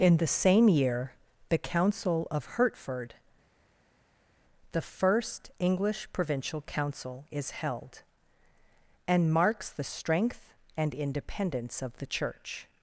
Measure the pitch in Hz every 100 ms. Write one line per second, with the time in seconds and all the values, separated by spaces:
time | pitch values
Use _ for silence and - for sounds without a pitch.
0 | 180 170 170 - 190 196 233 156 131 120
1 | 131 - _ _ - 160 - 175 190 -
2 | 190 165 165 151 - - 247 - - 127
3 | 120 - _ _ _ _ _ _ _ _
4 | _ _ _ _ _ _ - 165 - -
5 | 185 220 - - - - 180 180 208 214
6 | - - 156 139 - 156 - - 147 -
7 | 131 127 - 147 135 - 151 120 135 -
8 | _ _ _ _ _ _ _ _ _ _
9 | - 180 165 160 185 233 - - - -
10 | - 160 233 - - _ _ - 151 135
11 | 143 139 - - 190 127 117 - 127 -
12 | 131 - 135 - - - - _